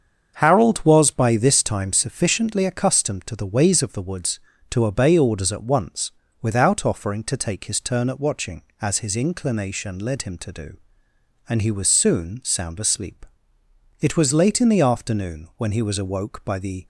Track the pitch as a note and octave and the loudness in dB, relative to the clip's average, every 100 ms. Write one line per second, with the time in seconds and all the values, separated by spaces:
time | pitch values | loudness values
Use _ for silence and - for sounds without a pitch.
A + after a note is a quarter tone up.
0 | _ _ _ - D3+ F#3+ A#3 G3+ D#3 D#3 | _ _ _ 0 4 6 6 4 6 6
1 | D3 - B2 A2+ B2+ - - G#2 F#2+ - | 6 2 2 4 4 2 0 -4 -2 -2
2 | A2+ - F3 - A3+ G3+ F#3+ - G3 - | -4 -2 0 0 -2 -2 -4 0 2 2
3 | - F#2+ - G#2 G2 A2+ F3 F#3 A2 - | -2 -8 -8 -8 -2 4 4 4 0 -6
4 | F#2 F#2+ E2+ - _ _ _ A#2+ A2+ G2+ | -8 -6 -6 -8 _ _ _ 0 0 2
5 | C#3 F3 B2+ G#2 F#2 G#2 A2 C3+ F2 - | 4 4 4 2 0 -2 -2 -2 -2 -8
6 | - _ _ _ A#2 A#2+ D3+ G#3 A#2 G2+ | -10 _ _ _ -2 2 2 2 -2 -2
7 | G#2 G2+ A2 B2+ - F#2+ - G#2 - B2 | -4 -6 -6 -6 -4 -6 -6 -8 -4 -2
8 | B2 C3 D3 - - E2 _ _ G#2+ F#2+ | -2 -2 -4 -4 -10 -12 _ _ -4 -4
9 | G#2+ G#2 C#3+ F3+ C#3 A2 G2 - G#2 F#2 | -4 -4 -4 -2 -4 -4 -4 -8 -10 -8
10 | A2 C3+ G2+ F2 - E2 D2 - _ _ | -6 -6 -8 -10 -12 -12 -14 -18 _ _
11 | _ _ _ _ - A#2 G#2 G2 F#2+ - | _ _ _ _ -4 -2 0 -2 0 2
12 | A3 A#2+ E2+ A#2+ - - E2+ E2 - - | 2 0 -4 -10 -6 -6 -6 -4 -4 -4
13 | F#2 - - _ _ _ _ _ _ _ | -6 -12 -20 _ _ _ _ _ _ _
14 | D3+ - D3 D3+ G3 - B3 G#3 C3 A#2 | 0 2 2 4 2 4 2 4 4 0
15 | - G#2+ F#2 D#2 D#2+ _ A2+ G#2 G#2+ G2 | -2 -4 -4 -10 -16 _ -2 0 -2 -2
16 | F#2+ F#2+ G#2 - - F#2+ G2 F#2 | -4 -4 -6 -8 -8 -6 -6 -8